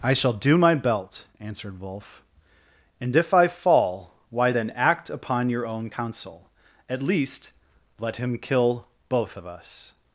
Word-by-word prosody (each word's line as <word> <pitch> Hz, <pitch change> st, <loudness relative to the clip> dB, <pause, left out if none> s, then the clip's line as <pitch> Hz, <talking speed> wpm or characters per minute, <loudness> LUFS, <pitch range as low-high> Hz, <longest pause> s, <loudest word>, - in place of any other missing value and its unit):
"I 130 Hz, +2 st, +4 dB
shall 130 Hz, -2 st, +3 dB
do 140 Hz, +9 st, +4 dB
my 170 Hz, -1 st, +7 dB
belt," 110 Hz, -9 st, -2 dB
answered 105 Hz, -3 st, -11 dB
Wulf, 95 Hz, +2 st, -13 dB, 0.8 s
"and 125 Hz, +1 st, -4 dB
if 165 Hz, +2 st, +3 dB
I 175 Hz, -1 st, +8 dB
fall, 170 Hz, -, +2 dB
why, 125 Hz, +1 st, +2 dB
then, 120 Hz, -3 st, 0 dB
act 170 Hz, +7 st, +1 dB
upon 125 Hz, -1 st, -2 dB
your 120 Hz, 0 st, -2 dB
own 110 Hz, -1 st, -7 dB
counsel. 115 Hz, +1 st, -9 dB, 0.4 s
At 130 Hz, +1 st, -4 dB
least, 140 Hz, -3 st, -1 dB, 0.5 s
let 115 Hz, +1 st, -5 dB
him 125 Hz, 0 st, -4 dB
kill 120 Hz, -2 st, 0 dB, 0.2 s
both 120 Hz, -6 st, -2 dB
of 95 Hz, -3 st, -14 dB
us." 85 Hz, -1 st, -12 dB
120 Hz, 155 wpm, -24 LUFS, 110-135 Hz, 0.8 s, I